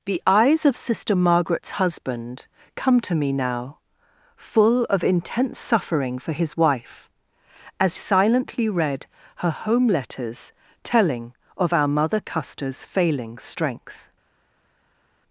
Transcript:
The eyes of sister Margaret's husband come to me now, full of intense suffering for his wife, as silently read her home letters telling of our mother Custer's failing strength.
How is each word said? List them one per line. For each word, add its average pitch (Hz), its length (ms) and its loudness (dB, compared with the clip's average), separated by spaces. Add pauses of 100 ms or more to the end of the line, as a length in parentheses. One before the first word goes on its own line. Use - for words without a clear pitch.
The 196 200 -2
eyes 233 400 4
of 277 100 6
sister - 400 -2
Margaret's 175 640 2
husband 127 720 -4 (280)
come 247 260 2
to - 120 -4
me 147 180 0
now, 127 460 -4 (580)
full 233 500 2
of 185 180 0
intense 185 560 0
suffering 135 580 -2
for - 140 -8
his 156 260 -4
wife, 147 500 0 (720)
as 190 200 0
silently 220 760 0
read 156 380 -2 (300)
her 175 140 0
home 240 380 0
letters 127 640 -4 (320)
telling 127 480 0 (240)
of 170 160 0
our 147 160 2
mother 151 320 2
Custer's - 640 -6
failing 131 560 -2
strength. - 720 -6 (1200)